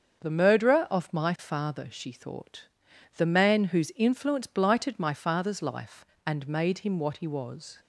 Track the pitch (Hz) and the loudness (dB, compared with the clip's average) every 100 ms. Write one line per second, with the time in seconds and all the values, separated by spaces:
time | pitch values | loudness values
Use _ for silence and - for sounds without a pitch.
0 | _ _ 156 160 190 214 233 302 - 190 | _ _ -4 4 6 8 6 4 4 -2
1 | - 165 165 175 - 147 147 139 131 - | 0 0 0 -2 -4 -4 -2 -6 -10 -12
2 | 131 120 - - - - - _ _ - | -12 -12 -10 -12 -12 -20 -20 _ _ -20
3 | - - 165 175 202 214 196 175 151 - | -20 0 2 4 2 2 2 0 -2 0
4 | 226 254 277 285 233 - 190 240 - 220 | 0 0 -2 -4 -4 -2 2 2 -2 -4
5 | 156 143 170 170 185 196 151 123 117 - | -4 -2 -2 -2 -2 -4 -6 -6 -12 -20
6 | - _ - 151 135 156 170 185 208 180 | -20 _ -4 -4 -4 -2 0 -2 -2 -2
7 | 151 147 165 147 120 135 - - | -4 -4 -6 -6 -6 -12 -16 -20